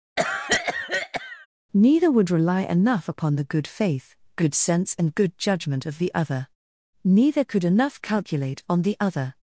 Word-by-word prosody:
Neither 290 - +6
would 215 -9 +3
rely 175 +3 +2
enough 190 0 +1
upon 155 -2 -2
the 145 - -2
good 150 +1 -3
faith, 155 -12 -4 0.2
good 160 -5 0
sense, 175 +2 +1
and 165 -4 -1
good 190 -4 0
judgment 165 -10 -2
of 155 0 -8
the 180 +1 -2
other. 135 -5 -3 0.6
Neither 270 +10 +4
could 200 -4 -2
enough 235 +11 +2
calculate 155 -10 -4
on 175 0 +2
the 205 +3 -1
other. 145 -10 -3
175 Hz, 145 wpm, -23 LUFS, 155-205 Hz, 0.6 s, Neither